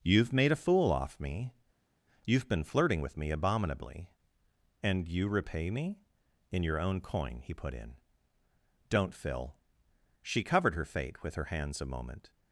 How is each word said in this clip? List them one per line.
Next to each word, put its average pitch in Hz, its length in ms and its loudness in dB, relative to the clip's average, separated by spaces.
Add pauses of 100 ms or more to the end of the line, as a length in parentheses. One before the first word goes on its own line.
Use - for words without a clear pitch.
"You've 107 300 6
made 135 180 6
a 156 40 4
fool 175 360 4
off 67 280 -2
me. 73 340 -6 (720)
You've 120 220 2
been 82 160 0
flirting 127 380 2
with - 160 -6
me 76 140 -2
abominably." 82 800 -2 (720)
"And 92 240 2
you 90 200 0
repay 90 440 -2
me" 165 280 -4 (520)
"In 92 120 0
your 80 160 0
own 92 220 0
coin," 62 400 -4
he - 120 -10
put 71 200 -6
in. 58 220 -12 (960)
"Don't, 98 240 2
Phil." 64 420 -6 (680)
She - 220 -2
covered 165 320 2
her 78 100 -2
fate 71 380 -6
with 82 120 -6
her 76 100 -4
hands 73 360 -4
a - 40 -6
moment. 64 460 -10 (200)